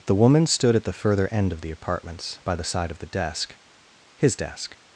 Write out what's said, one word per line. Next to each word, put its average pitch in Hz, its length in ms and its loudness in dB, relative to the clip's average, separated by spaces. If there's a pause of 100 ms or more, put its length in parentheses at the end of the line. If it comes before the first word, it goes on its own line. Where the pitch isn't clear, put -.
The 101 100 2
woman 135 300 6
stood 120 300 2
at 107 80 2
the 95 100 -6
further 101 380 0
end 98 220 0
of 80 80 -10
the 80 100 -8
apartments - 720 -8
by 90 120 -2
the 85 80 -8
side 87 280 -4
of 78 80 -12
the 82 60 -12
desk 82 520 -6 (640)
his 143 140 2
desk. - 420 -10 (180)